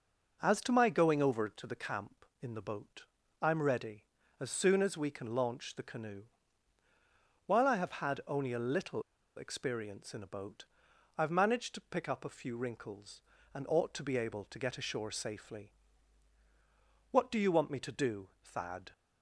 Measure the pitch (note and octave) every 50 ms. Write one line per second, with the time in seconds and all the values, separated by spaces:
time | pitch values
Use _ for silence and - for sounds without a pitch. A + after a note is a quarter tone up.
0 | _ _ _ _ _ _ _ _ - E3+ G#3 - - - A#3+ B3 A#3+ A3 C#3+ -
1 | E3+ D#3+ D3+ C#3+ C#3+ C#3+ B2 A2+ G#2+ G#2 _ - - A2+ A#2 _ - - B2+ G2+
2 | G2+ - _ _ - _ _ _ - B2 A2+ A2 F#2+ - G#2+ G2+ - _ _ -
3 | - _ _ _ _ _ _ _ - D#3 D#3+ D#3+ D3 C#3+ B2+ A#2 - A2+ G#2 G#2
4 | _ _ _ _ _ _ _ _ B2+ A#2+ - - - F3+ F#3+ G3 G3 G3 - E3
5 | D3+ C#3+ - - C3 A2 A2+ C3 B2+ A#2+ A#2 - - - - - - - - B2
6 | A2 G#2+ G2+ G2 G#2 A#2+ _ _ _ _ _ _ _ _ _ _ _ _ _ _
7 | _ _ _ _ _ _ _ _ _ - F#3 A3+ C4 C#4 B3 F#3 F3+ - - -
8 | E3 C#3+ C#3 - - - D3 C#3+ C#3 B2+ A#2+ A#2+ A#2+ B2 C#3+ F#3+ F#3+ - - A#2
9 | - _ _ _ _ _ _ - - - - - - C3+ B2 A2+ G#2+ G#2 G2 G2+
10 | - - - A2 G2 F#2+ - G2 G2 G#2+ - - - _ _ _ _ _ _ _
11 | _ _ _ - D#3+ D3 E3+ F3+ G3 A3 A#3+ A#3 - - - G#3 _ _ - F3
12 | - - C3 - - C#3+ - - - C3 A#2 A#2 B2 B2 A2+ - - A#2 G2+ G2+
13 | G#2 - - - _ _ _ _ - _ - C#3 C3+ - D#3 D#3+ - - - -
14 | C#3+ C#3+ C3 B2 A2+ A2+ G#2+ G#2 F#2+ _ - A2+ A#2+ B2+ - - A#2+ - - B2
15 | G#2+ G#2+ - - - A2+ G#2+ F#2+ - - A#2 G#2+ G2+ G2 _ _ _ _ _ _
16 | _ _ _ _ _ _ _ _ _ _ _ _ _ _ _ _ _ _ _ _
17 | _ _ - B3+ B3+ - - A3 G3+ G3 E3 E3 D3 - C#3 B2 - D3+ A2 -
18 | C#3+ B2 G#2+ G2+ F#2+ _ _ _ _ - - G#2+ F2 F2 F2+ F#2 F#2 - - _
19 | _ _ _ _